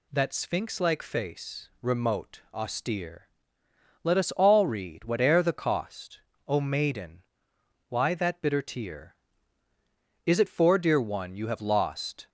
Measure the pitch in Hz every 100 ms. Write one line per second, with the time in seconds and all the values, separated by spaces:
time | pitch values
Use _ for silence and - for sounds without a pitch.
0 | _ 139 135 - - 175 220 - 175 160
1 | - 127 95 80 - - - _ 120 120
2 | 120 101 - - _ 104 110 - - 104
3 | 85 82 _ _ _ _ _ _ _ _
4 | 165 180 180 - 196 214 180 107 92 80
5 | 110 117 127 170 170 - 127 98 - -
6 | - - _ _ - 143 139 143 147 110
7 | 85 85 _ _ _ _ _ _ _ 120
8 | 143 175 175 175 151 143 - 127 101 76
9 | 92 _ _ _ _ _ _ _ _ _
10 | _ _ - 180 202 - 170 190 165 151
11 | 110 101 90 95 110 113 107 104 85 71
12 | - - -